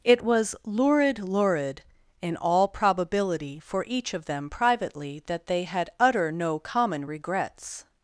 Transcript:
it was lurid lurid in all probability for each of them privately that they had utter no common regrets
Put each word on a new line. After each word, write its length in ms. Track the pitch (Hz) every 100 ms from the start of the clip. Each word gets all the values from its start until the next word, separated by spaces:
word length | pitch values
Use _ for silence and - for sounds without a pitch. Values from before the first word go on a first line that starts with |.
it 200 | 226 240
was 320 | 226 233 220 -
lurid 540 | - 208 277 294 285 226
lurid 640 | 185 196 202 160 139 139 - _ _ _
in 140 | 175 165
all 300 | 170 175 196
probability 920 | - 208 185 175 202 196 160 143 147
for 260 | - 190 196
each 260 | 247 240
of 120 | 175
them 240 | 160 143 143
privately 760 | - 240 240 190 147 143 147 -
that 200 | 170 -
they 160 | 180
had 260 | 180 180 170 -
utter 320 | 254 233 160
no 280 | 165 170 156
common 480 | - 240 233 151 143
regrets 760 | 151 151 190 131 - - - - _